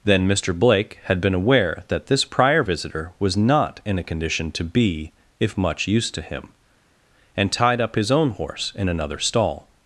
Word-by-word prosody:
Then 95 -3 +4
Mister 100 0 +1
Blake 100 +2 +2
had 95 -2 0
been 95 0 +2
aware 125 +8 +2
that - - -4
this 135 0 +3
prior 135 +3 +3
visitor 85 - -5
was 100 -2 0
not 135 +8 +2
in 100 -2 -3
a 85 - -3
condition 80 -1 -4
to 85 - -5
be 85 -3 -1 0.3
if - - -2
much 90 -5 -1
use 115 +3 +1
to - - -7
him, - - -11 0.9
and 100 -2 +1
tied 120 0 +3
up 110 - -4
his 110 0 0
own 145 +1 +3
horse 105 - -6
in 95 - -3
another 80 -4 -4
stall. - - 0
100 Hz, 190 wpm, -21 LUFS, 85-120 Hz, 0.9 s, Then